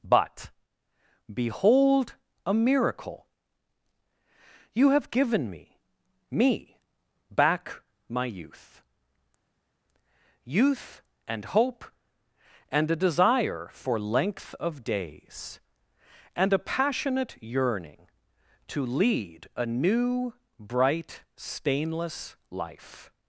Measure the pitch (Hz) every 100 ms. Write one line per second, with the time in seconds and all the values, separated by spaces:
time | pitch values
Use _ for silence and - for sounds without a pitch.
0 | 95 117 80 - - _ _ _ _ _
1 | _ _ - 104 120 - 202 262 269 269
2 | 254 - _ _ - 220 233 277 180 -
3 | - 80 _ _ _ _ _ _ _ _
4 | _ _ _ _ - - _ 220 277 285
5 | - 247 254 220 113 82 73 _ _ _
6 | _ _ _ 135 262 208 - _ _ _
7 | _ _ _ 98 151 175 - - _ _
8 | _ 120 127 95 76 - - - _ _
9 | _ _ _ _ _ _ _ _ _ _
10 | _ _ _ _ - 160 277 277 - -
11 | _ _ - 113 98 208 254 247 - _
12 | _ _ _ _ _ - _ 139 151 165
13 | 180 147 196 262 135 85 85 - 143 113
14 | 104 120 180 - - - 165 147 117 104
15 | 85 76 _ - - - _ _ _ _
16 | _ - - - 190 190 - - 285 262
17 | 285 262 254 - 113 127 127 104 80 -
18 | 90 _ _ _ _ _ - 147 123 131
19 | 233 156 92 82 - - 117 120 170 233
20 | 247 247 247 - _ - 104 123 131 165
21 | - - _ _ - - 143 139 160 160
22 | 170 - - - _ 92 82 78 - -
23 | - _